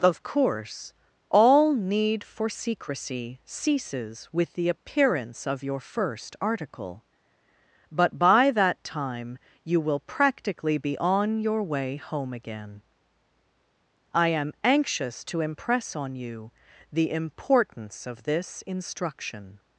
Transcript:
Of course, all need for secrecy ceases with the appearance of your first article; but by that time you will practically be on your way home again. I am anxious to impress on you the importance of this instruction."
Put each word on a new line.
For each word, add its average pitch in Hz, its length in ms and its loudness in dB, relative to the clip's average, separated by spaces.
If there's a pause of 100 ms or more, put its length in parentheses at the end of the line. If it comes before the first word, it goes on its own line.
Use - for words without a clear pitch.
Of 175 220 4
course, 131 720 -2 (340)
all 277 440 8
need 214 500 0
for - 260 -6
secrecy 127 960 -6
ceases 127 840 -4
with 170 240 0
the 170 120 0
appearance 170 800 0
of 139 160 -2
your 135 180 -2
first 131 640 -4
article; 131 640 -4 (880)
but 156 260 2
by 208 320 6
that 202 320 2
time 123 560 -6 (240)
you 170 160 2
will 147 220 2
practically 180 760 0
be 143 180 -2
on 208 460 0
your 220 200 0
way 143 360 -2
home 139 340 -6
again. 107 480 -10 (1300)
I 170 140 4
am 151 260 0 (100)
anxious 240 640 0
to 165 160 -2
impress 226 520 -2
on 135 220 -6
you 117 360 -10 (380)
the 160 200 0
importance 160 960 0
of 123 180 -10
this - 380 -2
instruction." 139 1000 -8 (180)